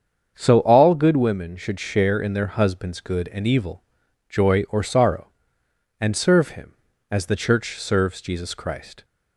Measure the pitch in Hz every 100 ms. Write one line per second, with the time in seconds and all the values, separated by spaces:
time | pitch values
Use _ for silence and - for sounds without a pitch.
0 | _ _ _ _ - 117 - 120 160 160
1 | 156 147 117 98 85 90 - 98 - 104
2 | 98 101 104 98 101 - 104 90 90 87
3 | - 90 90 101 107 131 90 - _ _
4 | _ _ _ - 98 95 - 107 - 127
5 | 117 - - _ _ _ _ _ _ _
6 | 107 107 - 180 151 - 71 _ _ _
7 | _ 101 90 101 - 117 - - - 98
8 | 95 - - 85 87 - 87 73 - -
9 | _ _ _